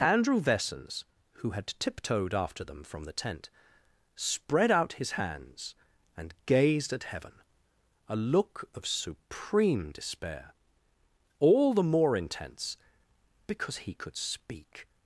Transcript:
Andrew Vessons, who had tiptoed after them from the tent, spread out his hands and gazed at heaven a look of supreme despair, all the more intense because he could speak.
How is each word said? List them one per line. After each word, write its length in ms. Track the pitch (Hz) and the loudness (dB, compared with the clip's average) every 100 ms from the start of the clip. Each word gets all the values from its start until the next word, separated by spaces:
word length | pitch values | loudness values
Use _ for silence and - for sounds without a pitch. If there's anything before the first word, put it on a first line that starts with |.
Andrew 380 | 156 220 240 254 | 6 4 4 2
Vessons, 640 | 135 113 - 67 - - - _ _ | 4 2 0 -8 -12 -14 -14 _ _
who 180 | - 117 | -8 -4
had 240 | 95 - - | -4 -8 -4
tiptoed 560 | 262 - - 110 92 | -6 -4 -2 0 0
after 300 | 98 87 - | -2 -2 -6
them 200 | 87 73 | -12 -12
from 200 | - 78 | -12 -12
the 100 | 76 | -10
tent, 380 | - 117 80 - _ _ _ _ _ _ | -8 -8 -8 -14 _ _ _ _ _ _
spread 560 | - - - - 151 226 | -8 -6 -6 0 4 4
out 220 | 180 165 | 4 2
his 180 | - 131 | -4 -6
hands 640 | - 92 73 65 67 - - _ _ _ - | -4 -4 -6 -14 -14 -14 -16 _ _ _ -14
and 160 | 82 - - | -14 -12 4
gazed 440 | 127 143 151 139 | 6 6 2 -2
at 120 | - | -6
heaven 300 | - 87 - - _ _ _ _ _ _ - | -8 -10 -12 -20 _ _ _ _ _ _ -6
a 80 | |
look 520 | 110 113 170 202 - - | -4 2 2 0 -10 -14
of 140 | - - | -10 -6
supreme 1040 | - - 76 _ - - 208 214 120 76 | -6 -6 -12 _ -14 0 4 4 2 -2
despair, 640 | - - - 85 71 69 _ _ _ _ _ _ _ _ _ | -8 -10 -8 -8 -10 -14 _ _ _ _ _ _ _ _ _
all 360 | 147 240 285 | 6 6 6
the 80 | 214 | 4
more 340 | 165 160 156 107 | 4 4 4 2
intense 600 | 82 - 69 - - - _ _ _ _ _ _ | -2 -8 -10 -10 -10 -12 _ _ _ _ _ _
because 320 | - 214 - - | -10 -6 -6 -6
he 160 | - | -10
could 240 | - - - | -10 -10 -8
speak. 680 | - - - 80 - - - _ | -8 -8 -10 -14 -14 -20 -20 _